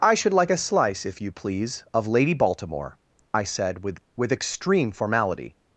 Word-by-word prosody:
"I 225 - +8
should 210 -1 +2
like 180 0 +5
a 185 - +5
slice, 160 - +1
if 95 -1 -7
you 100 -2 -7
please, 105 +5 -5
of 115 -1 +1
Lady 120 +8 +4
Baltimore," 75 - -1 0.3
I - - +3
said 90 +1 -3
with 100 -4 -6 0.2
with 125 +2 -1
extreme 165 - +1
formality. 110 +4 -1
115 Hz, 175 wpm, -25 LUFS, -, 0.3 s, I